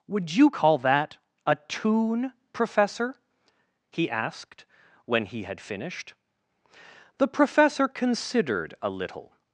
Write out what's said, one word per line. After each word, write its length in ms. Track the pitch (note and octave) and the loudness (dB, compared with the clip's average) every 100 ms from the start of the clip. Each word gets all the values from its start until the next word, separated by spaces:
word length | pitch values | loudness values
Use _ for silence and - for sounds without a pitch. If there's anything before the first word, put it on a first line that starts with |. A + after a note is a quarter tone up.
| - | -4
Would 280 | G3+ E3+ | -4 -2
you 140 | F3 D4 | 4 4
call 300 | - D#3 D3+ | 6 2 4
that 380 | B2+ C#3+ D3+ - _ _ - | 2 2 0 -12 _ _ -2
a 100 | D3+ | -2
tune, 760 | - - A3 A3 A3+ A#3 C4 _ _ | -2 -4 0 0 0 -2 -6 _ _
Professor?" 640 | - A3+ - G3+ - B3 C4 _ _ _ _ _ _ _ | -4 -2 2 0 -2 -8 -8 _ _ _ _ _ _ _
he 180 | - E3 | -4 -2
asked, 540 | A2+ B2 - - - _ _ _ _ | -2 -4 -8 -20 -20 _ _ _ _
when 220 | - A#2 G2+ | -2 -2 -2
he 180 | A#2 | -8
had 160 | F#2+ F#2+ | -8 -10
finished. 540 | - G2 D3+ - - _ _ _ _ _ _ - - - - _ | -10 -10 -8 -10 -16 _ _ _ _ _ _ -20 -20 -20 -20 _
The 100 | C4+ | -2
Professor 600 | - C#4+ - D4+ - C4+ | 2 4 6 4 4 -2
considered 880 | - B3 A#3+ - B3 D3+ F#2+ D#2 - | 0 -2 -2 0 -2 0 -2 -4 -6
a 60 | G#2 | -6
little. 480 | F#2+ F2+ D#2 - _ _ | -4 -8 -8 -18 _ _